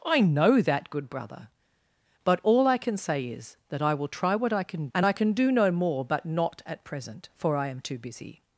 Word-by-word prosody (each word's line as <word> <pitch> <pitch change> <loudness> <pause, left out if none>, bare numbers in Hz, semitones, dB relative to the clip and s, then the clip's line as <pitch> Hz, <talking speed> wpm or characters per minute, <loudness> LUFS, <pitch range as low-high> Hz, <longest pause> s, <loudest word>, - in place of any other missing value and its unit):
"I 325 -2 +4
know 205 - +5
that, 145 -4 -1
good 145 -4 -8
brother; - - -12 0.7
but 180 0 +3
all 240 +5 +5
I 260 -1 +4
can 235 -3 -4
say 150 -8 -3
is, 115 -1 -13
that 145 0 -7
I 150 0 +2
will 145 0 -4
try 180 +6 -1
what 235 0 -1
I 195 -2 -1
can 160 -6 -8
and 180 - +2
I 200 0 +4
can 215 +2 +1
do 260 +3 +2
no 215 -7 +4
more 170 -6 -2
but 150 +5 -3
not 170 +1 -3
at 160 - -10
present, 125 -7 -12
for 155 -4 -2
I 140 0 -3
am 130 -1 -10
too 135 0 -8
busy." 125 0 -15
170 Hz, 230 wpm, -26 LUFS, 145-210 Hz, 0.7 s, know